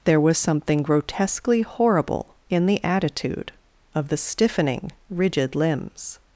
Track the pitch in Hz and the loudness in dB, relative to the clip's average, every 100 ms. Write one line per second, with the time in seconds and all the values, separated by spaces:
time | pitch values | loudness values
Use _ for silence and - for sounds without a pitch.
0 | - 156 151 165 - 151 - 151 143 147 | 4 4 4 2 0 0 0 0 2 0
1 | - - 196 - - 233 220 - 233 180 | 0 -4 -2 -2 0 0 0 0 2 2
2 | - - - _ _ 175 180 208 165 190 | 0 -4 -6 _ _ 0 2 2 0 0
3 | 165 - 131 - - - _ _ _ 156 | -2 -4 -6 -6 -10 -16 _ _ _ -6
4 | 143 151 - - 226 - 147 123 - - | -4 -4 -4 0 0 2 -2 -2 -8 -14
5 | _ 175 185 160 135 147 160 143 - - | _ -2 0 0 -2 0 0 -2 -6 -14
6 | - - _ | -16 -16 _